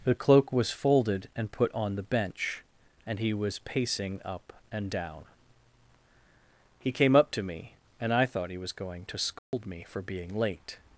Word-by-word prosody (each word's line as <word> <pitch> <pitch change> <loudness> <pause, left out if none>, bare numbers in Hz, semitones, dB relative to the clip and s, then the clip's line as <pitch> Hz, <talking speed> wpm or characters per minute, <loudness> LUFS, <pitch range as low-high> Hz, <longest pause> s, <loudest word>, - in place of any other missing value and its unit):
The 125 -2 +4
cloak 140 +1 +7
was 120 -5 +2
folded 120 -9 +3
and 110 -3 -4
put 120 +1 +2
on 105 -3 -2
the 100 - -5
bench, 105 -3 -2 0.4
and 110 -2 -5
he 110 -1 0
was 105 -1 -2
pacing 100 -7 -2
up 95 -2 -10 0.2
and 105 -2 -5
down. 85 -5 -6 1.5
He 130 - -2
came 135 0 +6
up 150 - +7
to 110 - -1
me, 85 -4 -9 0.3
and 115 0 0
I 125 +2 +6
thought 95 -8 -4
he 90 - -8
was 90 0 -5
going 90 -1 -10
to - - -8
scold 120 -5 -2
me 85 -2 -11
for 100 - -7
being 90 -1 -9
late. 105 -4 -3
105 Hz, 180 wpm, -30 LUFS, 95-120 Hz, 1.5 s, cloak